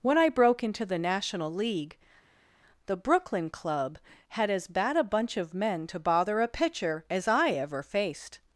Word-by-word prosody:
When 270 +6 +4
I 325 -1 +7
broke 245 -3 +5
into 220 0 -2
the 190 -4 -2
National 180 -2 -2
League, 185 -6 -3 0.9
the 195 -1 -2
Brooklyn 235 - +1
club 155 -3 -4 0.3
had 215 -1 0
as 190 -1 -1
bad 190 - 0
a 320 - +5
bunch 215 +1 -1
of 180 -2 -4
men 185 -5 -2
to 180 +1 -9
bother 175 +6 +2
a 235 - +3
pitcher 210 - -2
as 185 +4 -2
I 275 +9 +5
ever 140 - -4
faced. 195 0 -4
195 Hz, 175 wpm, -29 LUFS, 170-230 Hz, 0.9 s, I